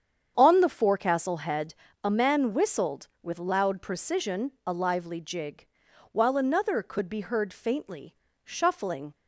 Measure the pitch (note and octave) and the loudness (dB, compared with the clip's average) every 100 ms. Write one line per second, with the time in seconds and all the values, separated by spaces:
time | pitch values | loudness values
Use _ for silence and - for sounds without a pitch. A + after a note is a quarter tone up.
0 | _ _ _ - C#4 F#4 F4+ - G#3 G3 | _ _ _ 6 8 8 4 2 2 2
1 | F#3+ E3+ F#3 E3+ D#3 D3+ D#3+ - - _ | 2 0 -2 -4 -4 -4 -6 -12 -20 _
2 | G3+ G#3+ C4 D4 B3 G#3 G#4 - E3+ C3+ | 0 2 4 2 2 2 0 0 -2 -4
3 | - _ E3+ E3+ F3+ F#3+ G3 G3 - F#3 | -14 _ -10 -6 -2 0 0 -2 -6 -6
4 | - F4+ G#3+ F#3 C4+ _ - F3 F3+ F3+ | -2 -2 -2 -4 -6 _ -8 -2 -2 -2
5 | E3+ E3+ D#3+ F3 D3 - _ _ _ _ | -4 -12 -8 -8 -8 -12 _ _ _ _
6 | - G3 A#3 C4+ C4 E4 G#4+ C#4+ - - | -6 0 2 2 2 0 0 -2 -2 -6
7 | F3+ G#3+ F#3 A3+ G#3 - A3+ C#4+ - D#3+ | -4 -6 -4 -4 -4 -4 -4 -4 -6 -14
8 | B2 _ _ _ - - F4 - G3 D3 | -14 _ _ _ -14 0 0 0 -6 -6
9 | D3 - | -8 -14